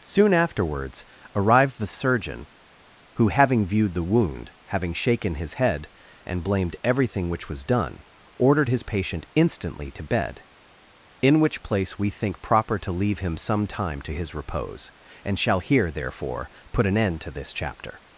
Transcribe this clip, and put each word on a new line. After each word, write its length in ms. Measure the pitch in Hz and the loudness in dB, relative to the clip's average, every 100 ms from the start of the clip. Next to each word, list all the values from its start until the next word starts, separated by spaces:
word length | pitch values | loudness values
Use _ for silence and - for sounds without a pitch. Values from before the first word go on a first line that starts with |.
Soon 320 | - 190 208 | 0 4 6
afterwards 720 | 175 170 - 85 71 67 - - - - | 6 2 0 -2 -2 -6 -8 -12 -20 -6
arrived 420 | 104 101 123 139 - | 0 6 6 4 0
the 100 | 107 | -6
surgeon, 600 | - 131 123 82 58 - - - - - - - | -2 0 0 -2 -10 -14 -20 -20 -20 -20 -20 -12
who 120 | - 110 | 2 2
having 380 | 117 135 123 | 6 4 4
viewed 280 | 95 104 107 | 2 2 2
the 100 | 87 | 0
wound, 480 | 85 113 90 64 53 - - | 2 2 2 -4 -14 -18 -6
having 260 | 98 87 | -4 -2
shaken 420 | 85 - 120 101 | -2 0 0 0
his 180 | 76 80 | -4 -6
head, 340 | - 127 78 73 - - - | 0 0 0 -8 -18 -20 -18
and 180 | - 90 | -6 -4
blamed 320 | 85 101 87 - | 0 0 0 -2
everything 460 | 117 127 123 104 87 | -2 0 0 -2 -4
which 180 | 85 - | -4 -6
was 160 | 69 | -8
done, 420 | - 123 69 50 - - - - | 0 0 0 -8 -20 -20 -20 2
ordered 320 | 127 143 135 | 4 4 2
his 140 | 123 | -2
patient 440 | - 104 92 85 - | -2 -4 -2 -6 -2
instantly 560 | 151 165 - 87 - 71 | 2 2 0 -6 -8 -10
to 120 | - | -10
bed; 400 | 76 120 58 - - - - - - - - - | -4 -2 -2 -8 -20 -20 -20 -20 -20 -20 -20 0
in 200 | 131 156 | 4 4
which 220 | 156 - | 2 0
place 360 | - 104 95 - | -2 0 0 -2
we 100 | 101 | -2
think 320 | - 107 85 | 0 -4 -4
proper 380 | - 110 - 104 | 2 2 4 -4
to 140 | - | -2
leave 260 | 90 104 98 | -2 0 0
him 180 | 90 80 | -2 -2
some 300 | - 107 104 | 0 0 -2
time 340 | - 92 71 | -4 -4 -4
to 120 | - | -6
his 200 | 78 80 | -6 -6
repose, 600 | 76 - 76 50 50 - - - - | -6 -6 -6 -6 -8 -12 -12 -20 -12
and 120 | - 95 | -6 -2
shall 220 | - 95 | 0 0
here, 320 | - 139 87 | 2 2 2
therefore, 580 | 76 64 - 69 62 64 - - | -2 -6 -6 -6 -6 -10 -14 -6
put 160 | - 101 | 0 2
an 100 | 104 | 2
end 220 | 107 80 | 0 -2
to 120 | - | -8
this 200 | 69 - | -8 -8
chapter. 500 | - 73 - - - - | -6 -8 -8 -16 -16 -20